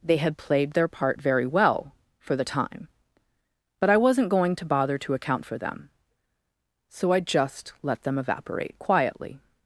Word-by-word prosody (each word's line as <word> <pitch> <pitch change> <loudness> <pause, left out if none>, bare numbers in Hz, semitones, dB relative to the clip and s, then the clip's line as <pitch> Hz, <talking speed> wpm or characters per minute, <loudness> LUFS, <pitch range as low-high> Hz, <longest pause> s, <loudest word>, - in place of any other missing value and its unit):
They 165 -1 +3
had 155 0 -1
played 140 0 0
their 165 0 +3
part 135 -4 -2
very 130 -3 +2
well, 125 - +2 0.2
for - - -3
the - - -2
time, - - -4 0.9
but 190 - +3
I 205 - +8
wasn't 255 +2 +4
going 180 -2 +3
to 180 - -10
bother 140 -2 +1
to 140 - -4
account 130 - -2
for - - -8
them, - - -9 1.0
so 180 - -1
I 185 - +5
just 135 -6 -2
let 135 -3 -3
them 135 -1 -3
evaporate 135 -1 -5
quietly. - - 0
150 Hz, 170 wpm, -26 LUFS, 135-180 Hz, 1.0 s, I